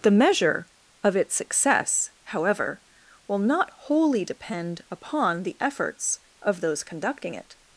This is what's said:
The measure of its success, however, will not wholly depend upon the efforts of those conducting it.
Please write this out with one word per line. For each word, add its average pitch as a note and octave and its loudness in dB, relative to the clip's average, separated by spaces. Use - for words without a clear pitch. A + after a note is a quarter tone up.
The G#3+ 6
measure G#3 4
of G3 2
its - 0
success, - 0
however, - -2
will G3+ -2
not C#4 0
wholly D4 0
depend E3+ -8
upon F#3+ -2
the F3 -6
efforts - -4
of G3 -2
those D#3 -4
conducting F3+ -8
it. - -16